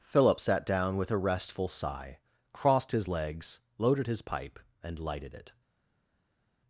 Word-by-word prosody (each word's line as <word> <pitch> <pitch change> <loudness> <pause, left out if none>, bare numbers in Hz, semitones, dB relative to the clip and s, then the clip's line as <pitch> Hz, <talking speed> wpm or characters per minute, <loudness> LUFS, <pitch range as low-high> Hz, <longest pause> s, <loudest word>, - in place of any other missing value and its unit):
Philip - - +5
sat - - +2
down 95 0 +1
with 95 +3 -2
a 110 - +2
restful 95 -1 -1
sigh, 65 -6 -6 0.3
crossed 130 -1 +3
his 110 -5 0
legs, 80 -2 -4 0.2
loaded 130 +3 +3
his 115 -3 -2
pipe, - - -8 0.2
and 85 -1 -9
lighted 75 -4 -7
it. - - -17
95 Hz, 145 wpm, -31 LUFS, 80-110 Hz, 0.3 s, Philip